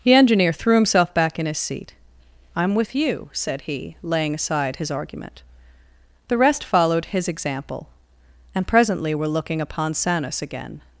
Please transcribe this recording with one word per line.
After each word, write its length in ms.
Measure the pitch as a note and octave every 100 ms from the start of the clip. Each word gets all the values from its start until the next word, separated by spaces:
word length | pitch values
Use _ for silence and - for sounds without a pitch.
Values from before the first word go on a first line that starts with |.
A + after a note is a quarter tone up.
The 100 | B3
engineer 400 | C4 B3+ G#3+ F3
threw 220 | D#3+ A3+
himself 380 | A3+ A3 F#3 E3+
back 240 | - D#3+ -
in 80 |
his 140 | D#3+ D3+
seat. 340 | - C3+ - _ - - _ _ _
"I'm 180 | - F3+
with 220 | G#3 A3
you," 340 | C4+ D4+ E3+ D3
said 280 | - - C#3
he, 360 | - C#3+ E3 -
laying 320 | E3+ E3 D3+
aside 440 | D3+ - D3+ C3+ C3+
his 140 | D3+
argument. 520 | C#3+ D3+ - - - - - - - _ _ _ _ -
The 120 | A#3+
rest 240 | C4 C#4+
followed 420 | - F#3 E3 E3
his 220 | - F#3+ F3
example, 640 | D#3+ D3 C3+ - C3 - _ _ _ _ - -
and 120 | F#3+ F#3+
presently 460 | A3+ A3 F#3 D#3
were 140 | D3+ D#3
looking 340 | D#3 - D#3+
upon 320 | D3+ - D#3
Sanus 480 | D#3 F#3 F3 C3+ -
again. 400 | D3 B2+ B2+ D3 _ _